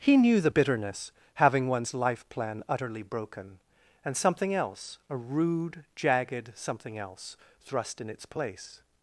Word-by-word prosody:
He 280 -1 +9
knew 235 -5 +8
the 155 - +5
bitterness 130 - +2 0.2
having 135 -2 +6
one's 120 -2 0
life 125 -2 0
plan 110 -3 -6
utterly 115 -4 -3
broken 100 -3 -9 0.5
and 140 -2 -3
something 195 +4 +2
else 95 - -4
a 140 - -5
rude 165 +6 -1
jagged 125 -2 +1
something 110 +3 -7
else 95 -2 -10 0.3
thrust - - -4
in - - -9
its - - -11
place. - - -8
125 Hz, 145 wpm, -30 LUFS, 110-160 Hz, 0.5 s, He